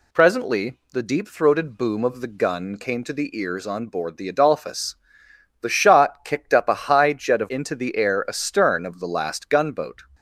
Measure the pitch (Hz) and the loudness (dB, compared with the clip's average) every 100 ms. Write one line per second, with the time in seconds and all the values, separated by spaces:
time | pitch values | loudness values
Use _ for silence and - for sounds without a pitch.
0 | _ - 165 247 - 110 110 - _ 127 | _ 4 4 4 -4 -4 -4 -10 _ -8
1 | 113 147 208 - 151 147 160 107 123 107 | -2 -4 -4 2 2 2 -2 -4 -4 0
2 | 123 127 123 101 101 90 95 101 - 120 | -2 -4 -12 -2 -2 -2 -8 -8 -6 -6
3 | 123 143 147 110 92 92 101 104 117 92 | -6 -6 -6 -6 -6 -6 -6 -8 -6 -6
4 | 82 82 95 92 143 147 87 - - - | -6 -8 -6 2 4 4 -2 -10 -12 -12
5 | _ _ _ _ _ _ 120 - 208 156 | _ _ _ _ _ _ -4 2 6 6
6 | 143 - - 147 _ 123 - 104 - 139 | 6 -2 -8 -8 _ 2 2 -4 2 4
7 | 147 143 - 117 104 131 147 135 123 - | 4 0 0 0 0 -6 -8 -8 -6 -2
8 | 104 98 - - - 202 170 87 90 87 | 0 0 -4 -8 -4 0 2 0 -6 -8
9 | 90 85 78 - - 143 156 110 67 - | -6 -4 -4 -8 0 0 0 -6 -10 -12
10 | - _ | -20 _